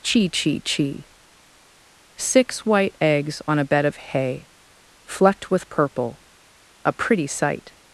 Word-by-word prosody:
Chee, 220 Hz, -7 st, +3 dB
chee, 155 Hz, -2 st, 0 dB
chee. 145 Hz, -2 st, -2 dB, 1.1 s
Six 260 Hz, -2 st, +2 dB
white 200 Hz, -2 st, +3 dB
eggs 150 Hz, -1 st, +1 dB
on 155 Hz, -1 st, +2 dB
a 145 Hz, -, +1 dB
bed 145 Hz, +1 st, +2 dB
of 145 Hz, -, -1 dB
hay, 130 Hz, -2 st, -4 dB, 0.6 s
Flecked 195 Hz, 0 st, +2 dB
with 185 Hz, -1 st, 0 dB
purple, 130 Hz, -6 st, -2 dB, 0.7 s
a -, -, +3 dB
pretty -, -, 0 dB
sight! -, -, -3 dB
150 Hz, 130 wpm, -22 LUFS, 145-195 Hz, 1.1 s, Chee